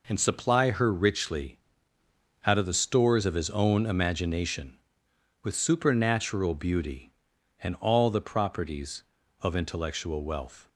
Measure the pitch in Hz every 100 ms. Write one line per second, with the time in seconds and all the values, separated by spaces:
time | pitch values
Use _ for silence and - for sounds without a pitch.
0 | - 101 - - - 123 131 92 120 90
1 | 101 - - 78 67 - _ _ _ _
2 | _ _ _ _ - 101 90 87 - 131
3 | 120 117 98 85 80 104 104 104 110 92
4 | 87 85 85 82 85 - 67 - _ _
5 | _ _ _ _ 110 - - 165 151 120
6 | 113 113 - 101 92 76 87 87 73 65
7 | - _ _ _ _ _ 92 87 107 117
8 | 120 104 - 110 101 - 78 73 71 -
9 | _ _ _ _ 95 87 85 87 80 -
10 | 87 76 73 76 64 - -